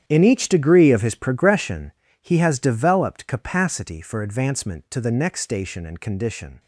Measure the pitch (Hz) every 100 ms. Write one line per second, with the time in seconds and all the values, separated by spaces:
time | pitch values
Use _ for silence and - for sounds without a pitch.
0 | _ 156 202 262 - 180 139 180 156 117
1 | 113 - - 127 190 208 - 82 73 _
2 | _ _ - 170 170 139 135 110 160 190
3 | 127 - - 113 - 180 185 - - 80
4 | - 113 104 110 131 135 107 82 _ 131
5 | 117 117 175 - - 104 95 92 82 85
6 | - 98 113 - 73 64